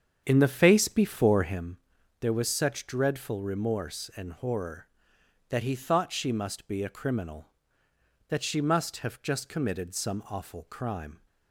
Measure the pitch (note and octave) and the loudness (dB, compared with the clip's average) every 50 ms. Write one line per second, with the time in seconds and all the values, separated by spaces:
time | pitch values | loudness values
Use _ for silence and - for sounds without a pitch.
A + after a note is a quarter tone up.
0 | _ _ _ _ _ - C3+ C#3 C#3+ C3+ - - F3 F3 G#3 G#3+ - - - A3+ | _ _ _ _ _ 4 6 6 6 6 4 6 8 8 8 8 4 2 2 2
1 | G#3 - - - B2 G#2+ G#2 G2+ F#2 E2 F#2+ F2+ E2+ F2 F2+ _ _ _ _ _ | 2 2 2 4 6 6 6 6 4 0 -4 -6 -6 -10 -12 _ _ _ _ _
2 | _ _ _ _ - A#2 A2+ A#2 A#2 - - - D#3 C#3+ - - - - - B2 | _ _ _ _ -2 -2 0 0 0 -2 0 0 0 -2 -2 -4 -12 -6 -2 0
3 | C3+ C#3 C3+ C3 - - A2+ G2 G2 G2 G2 G2 G#2+ A2+ A2+ G#2 F2 - - - | 0 0 0 -2 -6 -6 -6 -4 -4 -4 -4 -2 0 0 0 -2 -4 -6 -10 -12
4 | - - - - F#2 F2+ E2+ - - B2 A#2+ G#2+ F2+ E2+ D#2 D#2+ - _ _ _ | -12 -12 -10 -10 -10 -10 -10 -6 -4 -4 -2 -2 -4 -6 -8 -12 -18 _ _ _
5 | _ _ _ _ _ _ _ _ _ _ - A#2+ A2 C3 C3+ B2 - - E3+ F3 | _ _ _ _ _ _ _ _ _ _ -4 -2 -2 -2 -4 -6 0 2 2 2
6 | F3+ - - - - C#3 A#2 G#2+ G2+ G2 - - - - G#2 G2 G2 G2 _ - | 2 0 -6 -4 -2 -2 -2 -2 -2 -4 -6 -10 -8 -6 -4 -4 -4 -4 _ -6
7 | - C3+ B2+ A2 F2+ D#2+ D#2 D#2 - _ _ _ _ _ _ _ _ _ _ _ | -4 -2 -2 -2 -4 -6 -10 -14 -16 _ _ _ _ _ _ _ _ _ _ _
8 | _ _ _ _ _ _ D#3 D3 - - - D3+ D3 D3+ E3 E3+ - - - - | _ _ _ _ _ _ -4 -4 -4 -2 -2 0 2 2 2 2 0 -4 -10 -6
9 | - B2 - - _ - C#3 B2+ - _ - E3 C#3+ G#2+ F2+ F2+ F2+ F2 F#2 - | -6 -6 -6 -6 _ -4 -4 -4 -6 _ -4 -2 -2 -2 -2 -4 -6 -8 -8 -6
10 | - A2 G2 G#2 - - G#2 F#2+ - - - E2+ - _ - - B2+ A#2 G#2 F2 | -4 -4 -6 -6 -8 -8 -10 -10 -10 -10 -14 -14 -14 _ -10 -8 -6 -6 -4 -6
11 | D#2 D2+ D2+ - _ _ _ _ _ _ | -8 -10 -14 -18 _ _ _ _ _ _